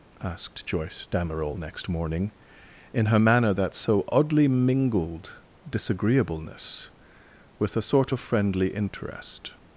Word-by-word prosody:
asked - - -7
Joyce - - -5
Damerel 80 -3 -3
next - - -8
morning, 85 +3 -3 0.6
in 110 - +2
her 110 -1 +5
manner 110 -1 +6
that 95 -1 -1
so 105 -4 +3
oddly 150 -1 +5
mingled 125 -11 0 0.3
disagreeableness 95 -7 -1 0.7
with - - -2
a 115 - +1
sort 135 +4 +3
of 130 - 0
friendly 100 -6 0
interest. 100 -1 -4
105 Hz, 115 wpm, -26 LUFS, 90-125 Hz, 0.7 s, manner